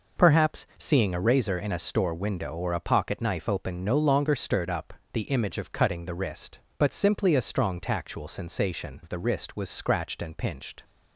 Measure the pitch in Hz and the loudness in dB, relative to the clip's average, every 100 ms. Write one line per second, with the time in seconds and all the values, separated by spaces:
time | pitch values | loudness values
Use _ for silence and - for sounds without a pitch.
0 | _ - 175 156 156 - - - - 135 | _ 4 6 6 4 0 -8 -8 2 4
1 | 101 90 101 135 107 90 101 92 - - | 4 2 2 2 2 -2 -2 -2 0 0
2 | 90 85 101 92 76 80 87 87 - 117 | 0 0 -2 -2 -4 -4 -2 -2 2 0
3 | - 101 113 90 - 98 95 90 95 139 | 2 -2 -2 -2 -2 -2 -2 -4 0 2
4 | 151 139 147 147 - 101 87 85 - - | 4 2 2 0 0 0 0 -4 -6 -20
5 | _ - - 135 104 - 92 - 113 87 | _ -6 -2 -2 -2 -4 -8 0 0 0
6 | 85 87 87 - - - _ _ 143 - | -6 -4 -6 -6 -12 -14 _ _ 0 4
7 | 202 208 196 147 - - 104 90 - 104 | 2 4 4 4 2 0 0 -2 -2 -4
8 | - - 76 - 87 - 98 82 73 67 | -4 -8 -6 -6 -4 0 0 -2 -8 -12
9 | - 90 107 98 - - 95 - - 98 | -8 -4 -2 -2 -4 -4 -2 -2 0 0
10 | 82 - 82 - 117 71 - - _ _ | 0 -6 -6 -4 -4 -4 -12 -14 _ _
11 | _ | _